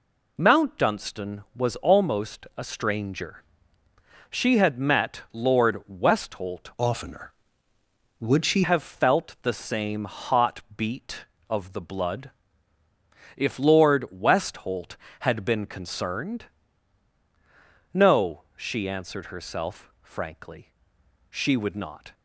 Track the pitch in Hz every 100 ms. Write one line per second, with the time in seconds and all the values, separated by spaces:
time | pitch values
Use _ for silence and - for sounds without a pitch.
0 | _ _ _ - 180 294 294 - 123 104
1 | - - 101 101 - 120 123 - 151 196
2 | 180 104 110 - - - 123 - 110 104
3 | 101 92 82 - _ _ _ _ _ _
4 | _ - - - 254 240 185 123 139 131
5 | 113 - - 113 123 127 117 101 - 92
6 | 120 214 - - 92 90 - - 120 117
7 | - - - _ _ _ _ _ _ _
8 | _ _ 113 143 - 196 170 175 - -
9 | 131 151 - - 123 113 - 110 107 107
10 | 101 - - 123 120 - - - 110 127
11 | - - - _ _ 107 92 98 87 95
12 | 87 107 135 _ _ _ _ _ _ _
13 | _ _ - - 139 - 143 156 156 139
14 | 120 92 110 185 - - 95 92 85 -
15 | - - 135 110 98 113 101 101 87 -
16 | 95 92 170 233 - _ _ _ _ _
17 | _ _ _ _ _ _ _ _ _ 185
18 | 196 135 90 76 _ - - 117 95 95
19 | 92 101 87 90 - 90 82 - - _
20 | _ - 82 80 - 80 - _ _ _
21 | _ _ _ - - 127 104 95 85 73
22 | - _